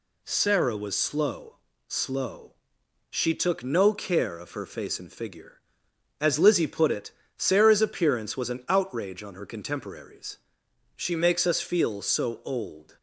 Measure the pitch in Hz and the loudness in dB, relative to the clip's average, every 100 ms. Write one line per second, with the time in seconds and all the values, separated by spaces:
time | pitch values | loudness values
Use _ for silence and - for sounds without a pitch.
0 | _ _ - - 208 202 139 104 104 - | _ _ -8 -2 2 4 2 0 -4 -4
1 | - 147 143 87 73 _ _ _ _ - | -2 0 0 -2 -12 _ _ _ _ -6
2 | - 135 123 - - _ _ _ _ _ | -4 -2 -4 -8 -16 _ _ _ _ _
3 | _ - 165 160 180 175 127 160 208 196 | _ -2 -2 0 0 0 0 4 4 2
4 | - 170 110 85 87 110 92 - 101 - | 0 2 2 -4 -10 -8 -6 -6 -4 -6
5 | 90 - 113 85 - _ _ _ _ _ | -10 -8 -8 -8 -18 _ _ _ _ _
6 | _ _ 151 139 190 190 160 - 151 104 | _ _ 0 6 6 6 0 2 2 2
7 | - _ _ - - 190 220 208 208 - | -6 _ _ -6 0 4 6 6 2 2
8 | 160 120 107 - 117 123 - 190 185 120 | 2 2 -2 -4 -4 -4 0 0 0 -4
9 | 98 92 104 95 101 107 95 143 104 80 | -6 -8 -10 -10 -10 -8 -4 -6 -6 -10
10 | 69 - - - _ _ _ _ _ - | -14 -14 -14 -14 _ _ _ _ _ -10
11 | - 170 170 175 180 156 - 175 131 101 | -4 2 2 4 2 0 0 2 2 0
12 | - - 127 113 135 131 98 78 78 - | -2 0 0 -2 -4 -4 -4 -10 -20 -20